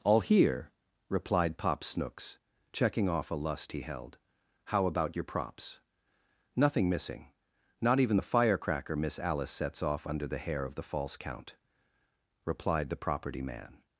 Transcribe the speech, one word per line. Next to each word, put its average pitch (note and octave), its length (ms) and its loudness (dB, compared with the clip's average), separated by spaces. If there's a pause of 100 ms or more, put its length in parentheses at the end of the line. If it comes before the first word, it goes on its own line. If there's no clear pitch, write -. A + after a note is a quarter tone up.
"All G#2+ 180 6
here," F#2+ 500 4 (380)
replied F2 480 2
Pop D#2 260 -2
Snooks, - 560 -6 (340)
checking A2 340 2
off E2 220 0
a E2 60 -2
lust D2+ 360 -4
he D2 100 -6
held. B1+ 360 -10 (480)
"How G2 220 2
about D#2+ 280 0
your E2+ 80 -2
props?" - 580 -6 (760)
"Nothing C3 320 4
missing, D2 440 -2 (500)
not B2 180 4
even G#2+ 180 4
the G2 80 6
firecracker F#2 760 2
Miss D2+ 240 -2
Alice D2+ 320 -2
sets - 300 -4
off D2+ 240 -2
under D2 220 -4
the C2+ 100 -4
hair C#2+ 280 -4
of C2+ 100 -8
the C#2 80 -8
false C#2+ 320 -6
count," - 400 -10 (880)
replied D#2 460 -2
the D2+ 60 -2
property D2 460 -4
man. A#1 400 -10 (180)